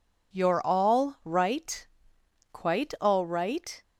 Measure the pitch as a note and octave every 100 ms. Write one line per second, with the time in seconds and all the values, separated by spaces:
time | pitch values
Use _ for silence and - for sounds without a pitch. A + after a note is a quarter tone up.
0 | _ _ _ F#3+ F3+ E3+ - F#3 G3+ A#3+
1 | C#4 C#4 E3 F3 F3+ C#4 - - - _
2 | _ _ _ _ _ - E3+ F3+ D4 -
3 | G#3 G3 E3+ E3+ F3+ D#4 - - _